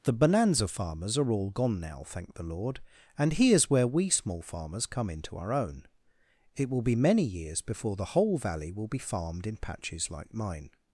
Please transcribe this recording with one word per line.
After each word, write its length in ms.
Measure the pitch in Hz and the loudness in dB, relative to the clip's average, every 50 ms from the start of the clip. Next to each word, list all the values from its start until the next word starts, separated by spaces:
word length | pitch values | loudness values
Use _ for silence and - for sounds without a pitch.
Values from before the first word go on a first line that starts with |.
| - | 2
"The 100 | - 120 | 0 4
bonanza 540 | 113 151 160 190 220 233 208 165 - 107 | 4 4 6 6 6 6 4 4 4 2
farmers 500 | 95 - - 95 82 80 80 87 101 117 | 0 -2 -4 -4 -4 -4 -4 -4 -2 0
are 140 | 143 143 123 | 0 2 2
all 200 | 110 101 98 98 | 2 0 0 -2
gone 280 | 98 - 127 123 107 90 | -2 0 0 0 0 -2
now, 240 | 82 78 76 67 71 | -4 -8 -10 -12 -12
thank 300 | - - 90 87 - - | -10 -10 -10 -10 -10 -12
the 100 | - 85 | -10 -8
Lord, 360 | 82 82 87 107 127 131 - - - - - - _ _ | -8 -6 -6 -6 -6 -6 -8 -14 -18 -20 -20 -20 _ _
and 160 | - 147 160 151 | 0 0 0 4
here's 360 | 170 254 254 220 160 - - | 4 6 8 8 6 6 6
where 180 | 143 127 123 | 4 4 4
we 220 | 120 135 165 190 190 | 4 2 0 2 2
small 320 | - - - 110 87 85 | 0 0 0 -4 -6 -6
farmers 440 | - - - 87 80 76 80 85 - | -8 -10 -8 -8 -6 -6 -4 -6 -6
come 220 | - - 127 117 95 | -4 -4 -4 -2 -2
into 280 | 80 78 76 - 87 | -4 -6 -10 -10 -10
our 160 | 87 85 101 | -8 -4 0
own. 360 | 127 143 117 80 71 67 - - _ _ _ _ _ _ _ _ _ _ _ _ _ | 0 0 0 -2 -6 -12 -16 -20 _ _ _ _ _ _ _ _ _ _ _ _ _
It 140 | - 139 127 | -4 -2 0
will 120 | 131 127 | 0 0
be 140 | 110 123 120 | 2 2 4
many 280 | 113 131 165 220 226 170 | 6 6 6 6 4 2
years 380 | 113 92 87 80 78 78 - | 0 -2 -6 -8 -6 -8 -6
before 340 | - - 110 - - 110 98 | -6 -6 -8 -4 -4 -4 -2
the 100 | 98 98 - - | -2 -4 0 2
whole 220 | 170 208 220 190 | 2 4 4 2
valley 340 | 143 - 101 82 78 76 82 | 0 0 -2 -4 -4 -6 -8
will 160 | 92 104 110 | -8 -8 -6
be 100 | 110 - | -6 -6
farmed 480 | 131 - - - 95 85 82 82 87 92 | -8 -6 -4 -4 -4 -4 -4 -6 -6 -6
in 120 | 107 110 | -6 -6
patches 520 | - - - 82 - - - 82 82 - - | -6 -8 -10 -8 -10 -10 -10 -8 -6 -8 -8
like 240 | 85 78 - - - | -8 -12 -12 -10 -8
mine. 360 | 110 107 101 85 76 71 - _ _ _ _ | -6 -6 -6 -6 -8 -12 -16 _ _ _ _